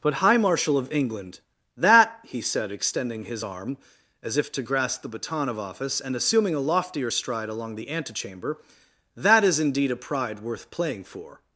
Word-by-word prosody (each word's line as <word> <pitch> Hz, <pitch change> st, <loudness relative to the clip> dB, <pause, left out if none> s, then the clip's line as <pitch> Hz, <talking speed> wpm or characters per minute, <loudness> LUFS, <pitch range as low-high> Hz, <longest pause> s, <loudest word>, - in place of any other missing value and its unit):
But 150 Hz, -1 st, +1 dB
High 210 Hz, +10 st, +6 dB
Marshal 170 Hz, -9 st, +3 dB
of 130 Hz, -1 st, -4 dB
England! 110 Hz, -11 st, -3 dB, 0.4 s
that," 225 Hz, 0 st, +7 dB
he 125 Hz, -, -8 dB
said, 105 Hz, -1 st, -2 dB
extending 110 Hz, +2 st, -3 dB
his 115 Hz, -2 st, -6 dB
arm, 95 Hz, +8 st, -7 dB, 0.5 s
as 115 Hz, -, -4 dB
if 150 Hz, -, 0 dB
to 135 Hz, -, -3 dB
grasp 130 Hz, 0 st, -1 dB
the -, -, -10 dB
baton 140 Hz, +5 st, -4 dB
of 115 Hz, -3 st, -5 dB
office, 105 Hz, +7 st, -4 dB
and 130 Hz, -1 st, -5 dB
assuming 200 Hz, -, +3 dB
a -, -, -1 dB
loftier 155 Hz, -3 st, -1 dB
stride 115 Hz, -2 st, -2 dB
along 110 Hz, 0 st, -7 dB
the 110 Hz, +5 st, -10 dB
antechamber, 110 Hz, -, -6 dB, 0.5 s
"that 220 Hz, +3 st, +6 dB
is 180 Hz, -6 st, +4 dB
indeed 140 Hz, -3 st, +1 dB
a 125 Hz, -, -3 dB
pride 125 Hz, -4 st, -4 dB
worth 115 Hz, +2 st, -9 dB
playing 155 Hz, -, -4 dB
for!" -, -, -16 dB
130 Hz, 180 wpm, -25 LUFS, 110-160 Hz, 0.5 s, that